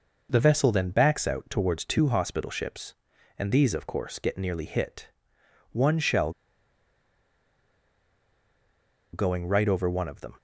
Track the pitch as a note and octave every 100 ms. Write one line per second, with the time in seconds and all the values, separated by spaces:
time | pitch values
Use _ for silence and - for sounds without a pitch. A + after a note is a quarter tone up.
0 | _ _ - A#2+ D3 D3 B2+ G2+ F#2 A#2+
1 | C#3+ D3 - C2+ - - F#2 E2 - -
2 | D3 A2+ F2 D#2 - - - - - _
3 | _ _ _ - G2+ C3 C3+ D#2 - -
4 | A#1 - F2 - F#2 E2+ D#2 B2 - -
5 | - _ _ _ _ _ _ A2+ C#3 D#3+
6 | - G#2 D#2 - _ _ _ _ _ _
7 | _ _ _ _ _ _ _ _ _ _
8 | _ _ _ _ _ _ _ _ _ _
9 | _ - F#2+ F2+ F2 G2+ G#2 F#2 F2+ F2+
10 | E2 C#2 A1+ -